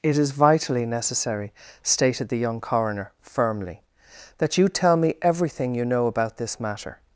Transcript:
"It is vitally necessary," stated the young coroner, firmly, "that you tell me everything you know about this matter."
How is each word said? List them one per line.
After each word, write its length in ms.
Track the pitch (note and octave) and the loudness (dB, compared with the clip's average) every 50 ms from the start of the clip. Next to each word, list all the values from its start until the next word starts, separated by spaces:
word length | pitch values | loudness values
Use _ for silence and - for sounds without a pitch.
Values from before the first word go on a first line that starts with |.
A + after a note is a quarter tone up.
| - | 0
"It 140 | D#3 C#3+ | 2 2
is 140 | D3 D3 C#3 | 2 2 0
vitally 560 | C3+ C#3 D3 D3+ D#3 D#3+ - - C3 B2 A#2+ | 2 4 6 6 6 4 2 -2 -2 -2 -2
necessary," 640 | A2+ A#2 A#2 - - - - - B2 G#2+ G#2 G#2 G2+ _ - - - - _ _ | -2 -4 -2 -4 -4 -4 -4 -4 -4 -4 -4 -6 -10 _ -18 -20 -20 -20 _ _
stated 460 | - - - C#3 C3 B2 - C3 G#2+ | -2 2 2 2 2 2 -2 -4 -4
the 100 | B2+ A#2 | -2 -2
young 200 | A#2+ A#2 A2+ A2 | -2 -2 -4 -6
coroner, 520 | - - B2+ A#2 A2 G#2+ G#2 G2+ F#2+ - _ _ | -4 -2 0 0 0 0 -4 -6 -8 -10 _ _
firmly, 640 | _ - - - A#2+ A2+ G#2+ G#2 F#2+ F2+ D#2+ - _ _ _ _ _ _ - - - - _ _ | _ -8 -2 0 0 0 0 -4 -6 -8 -10 -14 _ _ _ _ _ _ -20 -20 -20 -20 _ _
"that 180 | D#3+ D3+ - | -4 0 2
you 100 | F3+ F#3 | 2 2
tell 300 | G3 - - F#3+ F3 E3+ | 2 2 2 2 4 4
me 160 | E3 E3 D#3+ - - | 4 2 0 0 2
everything 540 | - F3 E3+ E3+ F3+ D3 - - C3 B2+ B2 | 0 0 2 2 -2 -4 -2 -4 -4 -4 -2
you 100 | A#2+ A#2+ | -2 -2
know 220 | A#2+ B2 B2 A#2+ | 0 0 0 0
about 300 | A#2 - A#2 A2+ A2 _ | 0 0 -2 -2 -2 _
this 220 | - A#2+ A2 - - | -8 -8 -8 -6 -6
matter." 380 | A2+ G#2+ G#2 G2+ - D2 - _ _ _ _ | -6 -6 -6 -8 -10 -14 -14 _ _ _ _